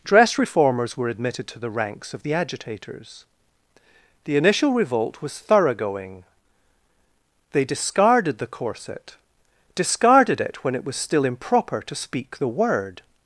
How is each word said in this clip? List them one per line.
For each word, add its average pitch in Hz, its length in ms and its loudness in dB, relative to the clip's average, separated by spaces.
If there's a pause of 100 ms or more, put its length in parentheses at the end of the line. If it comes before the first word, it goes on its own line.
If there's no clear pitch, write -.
Dress 220 340 6
reformers 131 600 0
were 120 120 -2
admitted 117 380 -6
to - 120 -18
the 113 100 -8
ranks 107 440 -6
of - 100 -14
the 151 100 -4
agitators. 123 920 -10 (1000)
The 143 120 0
initial 208 360 4
revolt 123 480 -2
was - 180 -10
thoroughgoing. 98 880 0 (1300)
They 139 140 2
discarded 196 760 2
the 123 80 -6
corset, - 680 -10 (600)
discarded 233 680 4
it - 220 -6
when 131 120 -2
it 123 100 -8
was 135 100 -8
still 147 300 0
improper 127 560 -2
to - 140 -14
speak - 420 -8
the 139 100 -2
word! 117 540 -2 (240)